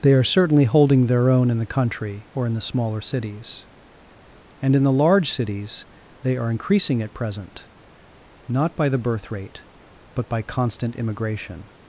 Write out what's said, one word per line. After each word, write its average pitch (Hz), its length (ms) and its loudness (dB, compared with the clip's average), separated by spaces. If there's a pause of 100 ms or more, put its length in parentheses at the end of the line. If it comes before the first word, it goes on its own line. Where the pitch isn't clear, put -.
They 139 120 6
are 131 100 6
certainly 151 420 4
holding 135 400 4
their 123 240 2
own 127 220 4
in 117 80 0
the 113 60 -2
country 107 680 -4
or 127 140 -4
in 117 60 -2
the 110 80 -4
smaller 110 400 -4
cities, 110 640 -8 (960)
and 135 140 2
in 139 80 4
the 139 80 4
large 156 400 4
cities 104 540 -6 (380)
they 127 140 0
are 117 120 -4
increasing 123 520 0
at 107 120 -8
present, 104 520 -8 (840)
not 135 280 -2
by 147 140 0
the 131 80 0
birth 117 340 -4
rate, 98 320 -10 (520)
but - 160 -4
by 113 120 -2
constant 117 540 -4
immigration. 107 680 -6 (220)